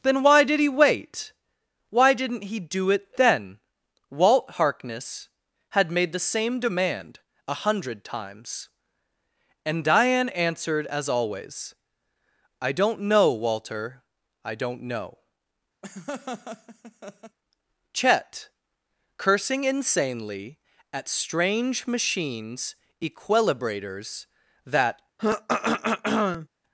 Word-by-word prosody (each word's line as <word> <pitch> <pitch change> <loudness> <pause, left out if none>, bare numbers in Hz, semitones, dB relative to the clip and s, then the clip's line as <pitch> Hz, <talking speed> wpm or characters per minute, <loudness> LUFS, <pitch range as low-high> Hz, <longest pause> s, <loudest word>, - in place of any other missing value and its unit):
"Then 270 0 +3
why 290 +1 +10
did 300 +1 +1
he 295 -1 +4
wait! 305 +9 +2 0.6
Why 260 +3 +7
didn't 245 -5 -4
he 215 +3 -6
do 185 +2 -3
it 200 +4 0
then?" 105 - +3 0.5
Walt 185 - +4
Harkness - - -3 0.4
had 195 -5 +2
made 175 -1 +1
the 180 - -4
same 225 +7 0
demand 185 -7 -2 0.3
a - - -2
hundred 165 - -3
times. 105 +2 -10 1.0
And 155 0 -3
Diane 250 +9 +5
answered 165 -4 -2
as 145 0 -4
always: 120 -3 -4 0.9
"I 130 +1 0
don't 200 +7 0
know, 210 0 +5
Walter, 110 +2 -5 0.4
I 110 - -7
don't 125 +2 -6
know." 120 -1 -8 2.7
Chet, - - +1 0.7
cursing 205 +8 +1
insanely 125 - -2 0.3
at - - -8
strange 215 +9 0
machines 135 - -3 0.3
equilibrators 115 - -2 0.4
that - - +1
180 Hz, 90 wpm, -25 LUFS, -, 2.7 s, why